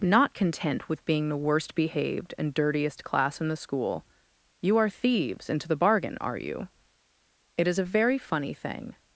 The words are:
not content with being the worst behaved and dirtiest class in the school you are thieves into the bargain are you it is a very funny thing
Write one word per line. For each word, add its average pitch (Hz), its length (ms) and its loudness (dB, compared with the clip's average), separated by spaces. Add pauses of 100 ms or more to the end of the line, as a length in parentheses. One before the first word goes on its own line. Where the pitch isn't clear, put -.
not 214 320 4
content - 560 -2
with - 160 -4
being 151 240 0
the 147 80 -2
worst 147 380 0
behaved 147 640 -2
and 151 160 -2
dirtiest 147 500 0
class 139 360 0
in 160 100 -2
the 156 60 -2
school 101 480 -4 (560)
you 202 180 2
are 220 120 2
thieves 202 600 -2
into 151 180 -2
the 160 80 2
bargain 175 440 2
are 117 180 -4
you 71 320 -6 (880)
it 175 100 2
is 175 120 0
a 190 40 -2
very 220 340 2
funny 151 360 -4
thing - 420 -10 (200)